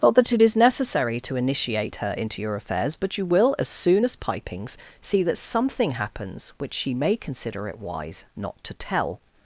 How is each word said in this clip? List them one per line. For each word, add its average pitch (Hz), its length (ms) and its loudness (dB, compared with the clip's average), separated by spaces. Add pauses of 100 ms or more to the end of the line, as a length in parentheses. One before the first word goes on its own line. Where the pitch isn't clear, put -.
Not 233 140 4
that 240 180 6
it 220 100 6
is 220 140 6
necessary 175 640 4
to - 140 -4
initiate 123 640 -2
her 101 160 -4
into - 280 -4
your 107 140 -4
affairs, 101 420 -2
but - 220 -4
you 196 60 -2
will, 190 340 4
as 123 100 0
soon 196 360 4
as 254 120 0
pipings, - 640 -6 (240)
see 196 220 2
that 170 160 0
something 240 540 0
happens 104 680 -8
which - 160 -8
she - 180 -2
may 151 240 0
consider 104 500 -6
it 101 140 -10
wise 82 440 -8 (120)
not - 280 -8
to - 100 -8
tell. 113 460 -4 (240)